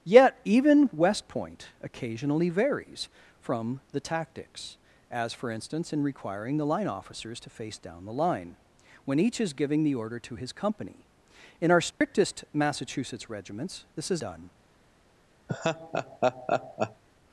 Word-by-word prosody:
Yet 250 +7 +10
even 285 +6 +8
West 175 +7 +3
Point - - -8
occasionally 145 +9 -1
varies 205 +11 0 0.3
from 120 +3 -4
the 140 - -2
"Tactics," 165 0 -7 0.3
as, 115 -1 -2
for 120 0 -6
instance, 155 +10 -6
in 150 - +1
requiring 130 -2 -3
the 150 - 0
line 160 +7 +1
officers 115 +1 -8
to - - -17
face 110 -3 -10
down 90 0 -16
the 110 - -11
line, 130 - -1 0.5
when 135 +2 +1
each 230 +8 +3
is 210 -9 0
giving 150 +2 +1
the 150 -2 +3
order 120 -1 -5
to 120 +2 -12
his 125 +2 -9
company. 205 +1 -5 0.5
In 165 - +3
our 175 -1 +9
strictest 215 - +1
Massachusetts 145 -4 -2
regiments 105 - -9
this 160 +5 -5
is 175 -4 0
done. 90 - -10
145 Hz, 135 wpm, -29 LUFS, 115-175 Hz, 0.5 s, Yet